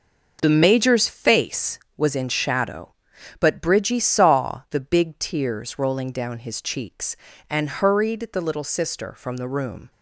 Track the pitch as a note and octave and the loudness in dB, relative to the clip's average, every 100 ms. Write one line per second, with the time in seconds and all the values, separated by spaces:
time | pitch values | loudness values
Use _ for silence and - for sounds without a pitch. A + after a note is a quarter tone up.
0 | _ _ _ _ D#3 D3+ F3+ A3+ B3+ A#3 | _ _ _ _ 2 6 6 6 4 2
1 | - - - A3 G2+ - - - _ - | 2 0 2 2 2 -6 -8 -10 _ -2
2 | D3 C3+ B2+ - - B2+ A2+ D#2+ - _ | -2 0 -4 -4 -2 -2 -2 -8 -16 _
3 | _ _ - - D#3+ - E3 G3 G3 A#3+ | _ _ -20 2 2 2 2 2 2 -2
4 | - - F3 C3+ B2+ B2+ _ C#3+ C3+ F3 | -2 4 6 6 2 -10 _ -6 0 0
5 | E3 D3+ - D#3+ C3 G#2+ A#2 - C3+ C3+ | 0 -4 -6 -4 -2 -4 -8 -4 -2 -2
6 | C3 B2+ A#2+ A#2 A#2+ - - - G#2+ _ | -4 -6 -6 -8 -10 -8 -8 -8 -8 _
7 | - - - - _ D3+ D3+ - G3 G3+ | -12 -12 -18 -20 _ -4 -4 0 2 2
8 | A3 A3 A3+ F#3 E3 D3+ C#3+ - E3 - | 0 -4 -6 -4 -4 -6 -6 -4 -4 -6
9 | G#2 - B2 B2+ B2+ C#3 C3 F#2 - _ | -12 -10 -10 -8 -4 -4 -6 -8 -16 _